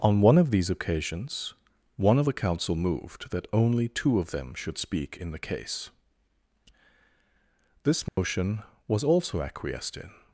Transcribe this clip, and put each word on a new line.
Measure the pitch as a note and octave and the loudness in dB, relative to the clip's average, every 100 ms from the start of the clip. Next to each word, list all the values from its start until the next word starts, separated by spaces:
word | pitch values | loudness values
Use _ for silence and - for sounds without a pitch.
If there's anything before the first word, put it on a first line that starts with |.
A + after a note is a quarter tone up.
On | G#2+ G#2 | 4 6
one | G#2 D#3+ | 8 8
of | D#3+ | 6
these | G#2 F2 | 2 2
occasions | F2+ - E2 - E2+ C3+ - - - _ _ _ | -2 -2 -2 -2 -8 -8 -10 -10 -14 _ _ _
one | - G2 B2+ | 0 4 4
of | |
the | C#3+ | 2
counsel | - G2 E2+ - | 0 -2 -2 -2
moved | E2 F2 D2 - - - | 0 0 -2 -6 -16 -8
that | F2+ - | -8 -2
only | A2 A#2 A#2+ A#2+ | 2 2 2 -2
two | - C#3+ A2 | 0 2 2
of | D#2+ | 0
them | C#2+ B1+ | -6 -8
should | - - D#2 | -8 -8 -8
speak | - F2 C#2+ | -4 -4 -4
in | - E2+ | -8 -10
the | D#2 | -10
case. | - - - - - _ _ _ _ _ _ _ _ _ _ _ _ _ _ _ _ _ _ _ | -8 -8 -8 -12 -12 _ _ _ _ _ _ _ _ _ _ _ _ _ _ _ _ _ _ _
This | C#3+ E3 | 0 0
motion | - - F2+ - F#2 G#2+ - _ - | -2 -2 -2 -2 -2 -4 -8 _ -2
was | G#2+ | 0
also | C#3+ F3 - F2 | 4 2 2 -4
acquiesced | C#2 - - B1+ - - | -4 -6 -8 -8 -10 -12
in. | F#2 - _ | -18 -20 _